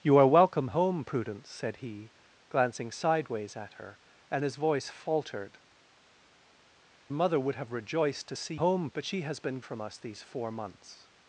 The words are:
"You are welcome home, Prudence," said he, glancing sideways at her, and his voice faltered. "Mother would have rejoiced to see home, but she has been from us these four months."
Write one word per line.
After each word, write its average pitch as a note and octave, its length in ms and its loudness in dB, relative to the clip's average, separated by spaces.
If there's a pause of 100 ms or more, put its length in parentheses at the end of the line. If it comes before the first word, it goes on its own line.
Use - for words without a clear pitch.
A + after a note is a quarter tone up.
"You C#3+ 140 10
are C#3 80 12
welcome D3+ 440 6
home, F3 360 0
Prudence," A2 460 -6
said A2 240 -6
he, A2 360 -12 (380)
glancing B2 400 0
sideways C3 640 -2
at G#2 200 -12
her, G2+ 240 -16 (320)
and C#3+ 120 -2
his C3+ 120 -4
voice D3 340 -2
faltered. C3+ 720 -6 (1500)
"Mother D#3+ 280 2
would C3+ 180 0
have A#2+ 180 -8
rejoiced C#3 540 -2
to C3 100 -10
see D#3+ 220 -10
home, E3+ 380 0
but F3+ 100 -6
she F#3+ 180 -4
has D3 160 -6
been C3 240 -6
from A#2 180 -10
us G#2+ 160 -10
these A2 240 -12
four A#2 300 -6
months." - 580 -12 (200)